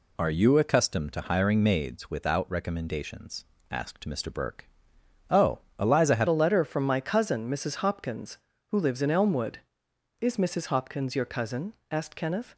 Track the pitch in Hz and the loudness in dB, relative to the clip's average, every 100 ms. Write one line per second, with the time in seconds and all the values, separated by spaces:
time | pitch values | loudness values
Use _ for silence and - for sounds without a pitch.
0 | _ - 82 80 113 147 147 127 - - | _ -2 0 4 6 6 4 2 2 -2
1 | 73 - - 90 98 107 104 87 69 60 | -4 -8 -2 2 2 4 4 2 -2 -8
2 | - 76 - 85 - 87 87 85 82 78 | -8 -4 0 0 0 -4 -4 -6 -4 -4
3 | 71 - - - - _ _ 62 - - | -6 -12 -14 -14 -16 _ _ -8 -8 -10
4 | 78 71 - 67 64 - - _ _ _ | -8 -8 -6 -4 -6 -8 -20 _ _ _
5 | _ _ _ 196 123 - _ - 107 151 | _ _ _ 4 4 0 _ -4 2 4
6 | 156 110 113 160 160 202 151 143 139 131 | 4 4 2 4 4 2 0 -2 0 -2
7 | - 214 214 123 117 139 147 - 196 - | 0 0 0 -2 -2 -4 -4 -2 -2 -2
8 | - 113 107 - _ _ _ 208 156 123 | -8 -8 -10 -16 _ _ _ 0 0 0
9 | 143 165 208 143 113 - _ _ _ _ | 2 2 2 2 -2 -8 _ _ _ _
10 | _ _ 247 233 180 175 - 131 - 143 | _ _ -2 0 0 -2 0 -2 -2 -6
11 | 131 131 123 - 113 123 190 - _ 156 | -2 -2 -4 -4 -4 -4 -8 -12 _ -6
12 | - - 160 185 247 | -6 -8 -4 -4 -6